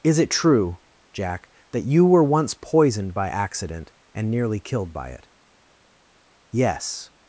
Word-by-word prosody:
"Is 160 Hz, 0 st, +4 dB
it 165 Hz, -, +2 dB
true, 105 Hz, -, +3 dB, 0.3 s
Jack, 90 Hz, -3 st, -7 dB, 0.2 s
that -, -, -3 dB
you 160 Hz, -, +5 dB
were 180 Hz, -3 st, +7 dB
once 150 Hz, +1 st, +1 dB
poisoned 115 Hz, -, +1 dB
by 95 Hz, 0 st, -3 dB
accident, 80 Hz, -5 st, -6 dB, 0.2 s
and 110 Hz, 0 st, -4 dB
nearly 115 Hz, -3 st, -2 dB
killed 95 Hz, -2 st, -6 dB
by 65 Hz, -6 st, -11 dB
it?" 60 Hz, -, -19 dB, 1.2 s
"Yes!" -, -, -2 dB
110 Hz, 140 wpm, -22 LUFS, 90-155 Hz, 1.2 s, were